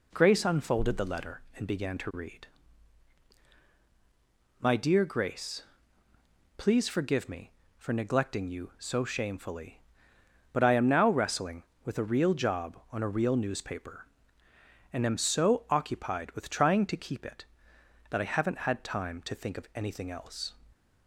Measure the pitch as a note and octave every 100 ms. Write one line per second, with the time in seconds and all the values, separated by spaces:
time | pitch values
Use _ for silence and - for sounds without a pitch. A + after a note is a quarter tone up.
0 | _ - E3+ G#3+ F#3 E3 - A#2 A2+ -
1 | F#2+ F2 E2 - - - G2+ G2 G2 F#2
2 | - F2+ E2 - - _ - - - _
3 | _ _ _ _ _ - _ _ _ _
4 | _ _ _ _ _ _ B2 A#2+ C#3+ F#3+
5 | F3 A#2+ F#2 - - - - _ _ _
6 | _ _ _ _ _ - - A#3+ - -
7 | C#3 C3+ - F2 - _ _ _ - A#2
8 | G#2+ B2+ C3+ G#2+ F#2 F2+ F#2 - - B2
9 | B2 - G#2+ F#2+ - E2+ D#2+ - _ _
10 | _ _ _ _ _ B2+ B2 A#2+ B2 C#3+
11 | A3 D#3 G#2 - F2+ E2+ _ _ - A2+
12 | G#2+ B2 F3 D#3+ A#2+ F2+ E2+ - - A2+
13 | G#2+ G#2 A#2+ B2+ G2+ F#2+ - F2 - D#2
14 | - _ _ _ _ _ - - _ B2+
15 | A#2+ A2 - - F3 A#3+ - - - A#2
16 | - F2+ E2+ - - - D3 G3+ G3 E3
17 | - B2+ - - - _ - - _ -
18 | - G2+ G2+ - D3+ - - B2 - G#2+
19 | F2+ E2+ - - A2 F2+ - A#2 G#2 -
20 | F#2 F2 - - - - - _ _ _